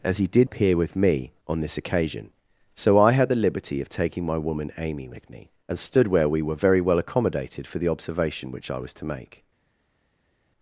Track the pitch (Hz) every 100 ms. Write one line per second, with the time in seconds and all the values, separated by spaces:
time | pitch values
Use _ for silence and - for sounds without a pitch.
0 | 92 98 95 120 127 - 101 85 82 95
1 | 98 71 64 _ - 82 76 - - 90
2 | 80 55 52 _ _ _ _ - 110 101
3 | 107 131 131 123 101 98 - 69 69 -
4 | 85 - 85 80 78 78 76 - 80 73
5 | 65 60 _ 58 - _ - 87 - 131
6 | 110 90 76 80 78 78 95 95 90 87
7 | - 127 110 73 67 - 69 82 85 80
8 | - 82 80 - 65 62 - 65 64 -
9 | 78 69 57 - _ _ _ _ _ _
10 | _ _ _ _ _ _